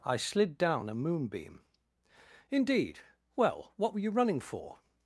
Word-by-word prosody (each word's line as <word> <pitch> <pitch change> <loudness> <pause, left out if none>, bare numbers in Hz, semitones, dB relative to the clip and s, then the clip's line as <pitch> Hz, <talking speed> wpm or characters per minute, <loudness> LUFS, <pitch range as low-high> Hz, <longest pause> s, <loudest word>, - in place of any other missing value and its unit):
"I - - +1
slid 205 -8 +1
down 160 -11 +1
a 110 - -7
moonbeam." 140 -1 -4 0.9
"Indeed! 275 -1 +2 0.3
Well, - - +1
what 220 +2 0
were 210 - -3
you 210 +2 -1
running 225 - +3
for?" - - -11
200 Hz, 145 wpm, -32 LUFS, 145-225 Hz, 0.9 s, running